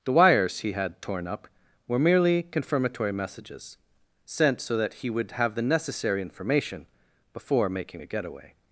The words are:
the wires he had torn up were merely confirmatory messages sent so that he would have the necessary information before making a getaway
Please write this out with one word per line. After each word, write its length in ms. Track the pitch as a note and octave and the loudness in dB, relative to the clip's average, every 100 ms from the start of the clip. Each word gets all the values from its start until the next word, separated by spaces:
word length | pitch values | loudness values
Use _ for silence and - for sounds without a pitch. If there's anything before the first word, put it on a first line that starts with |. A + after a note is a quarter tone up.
the 80 | - | 4
wires 460 | C#3 F3+ B2 F#2 - | 6 8 6 2 -2
he 140 | A2 | -4
had 300 | G2 F#2+ - | -2 -4 -6
torn 260 | - F#2+ F2 | -6 -4 -4
up 200 | G#2 - _ _ _ - | -8 -10 _ _ _ -4
were 120 | B2 | 2
merely 440 | D#3+ F3+ F3 F3 | 4 4 4 0
confirmatory 720 | E3+ D#3 - C#3 B2+ - G#2+ | -2 -6 -2 0 0 -2 -4
messages 640 | G2 F#2+ - - C2+ - - _ _ _ _ | -2 -6 -10 -14 -14 -14 -18 _ _ _ _
sent 360 | - - D3+ B2 | -14 2 2 2
so 160 | - A2+ | -2 0
that 160 | G#2+ | 0
he 160 | - B2 | -2 -4
would 220 | A2+ G#2+ | -2 -4
have 220 | - A#2 | -2 -2
the 80 | G#2+ | 0
necessary 600 | A#2+ D#3 - - A2+ G2 | 0 0 -2 -4 -2 -2
information 640 | F2+ - F#2+ C#3+ - F2 C2+ _ _ _ _ | -4 -8 0 0 0 -12 -14 _ _ _ _
before 340 | - - C3+ G2 | -16 0 2 2
making 340 | F#2 - E2 | -2 -6 -12
a 60 | D2 | -6
getaway 480 | G#2+ F2+ C#2 C#2+ _ _ | -6 -6 -10 -18 _ _